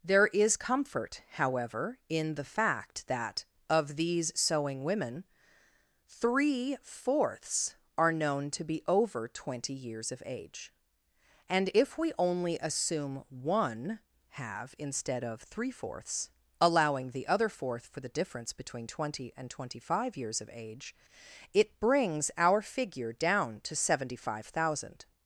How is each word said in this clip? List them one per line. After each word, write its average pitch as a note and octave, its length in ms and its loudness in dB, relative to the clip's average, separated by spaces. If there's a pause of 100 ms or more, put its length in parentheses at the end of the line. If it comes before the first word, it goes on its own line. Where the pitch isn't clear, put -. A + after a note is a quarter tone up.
There G3 240 6
is G#3 300 4
comfort, - 640 -2 (100)
however, C3 760 -2
in D#3 280 0
the D3 80 -6
fact - 640 -2
that, A#2 360 -2 (240)
of D3+ 300 2
these E3+ 420 0
sewing C#3+ 460 0
women, D#3+ 400 -2 (840)
three C4 760 0
fourths - 920 -2 (220)
are E3 160 6
known D3 380 0
to - 120 -8
be D#3+ 240 -4
over F3+ 400 2
twenty B2+ 460 -8
years A2+ 360 -8
of B2+ 160 -10
age; - 460 -10 (800)
and F#3+ 240 2
if B3+ 240 4
we D#4+ 220 0
only F3 400 2
assume D3 720 -4
one C#3 720 -2 (280)
have A2+ 480 -8
instead C3+ 480 -4
of A2+ 160 -6
three B3 300 -6
fourths, - 600 -8 (300)
allowing D3+ 480 4
the B2+ 180 -6
other G3+ 220 2
fourth A#2+ 380 -6
for - 140 -14
the B2+ 80 -10
difference B2+ 440 -6
between A#2+ 320 -10
twenty D3 500 -6
and B2+ 140 -12
twenty B2 300 -12
five G#3+ 360 -2
years A2+ 280 -4
of A2 100 -14
age, A2+ 420 -12 (600)
it G#3+ 240 4
brings G#3 580 4
our F#3 240 6
figure C#3 520 -4
down D#3+ 480 0
to - 140 -8
seventy C3+ 420 0
five A2 280 -6
thousand. D#3 600 -2 (200)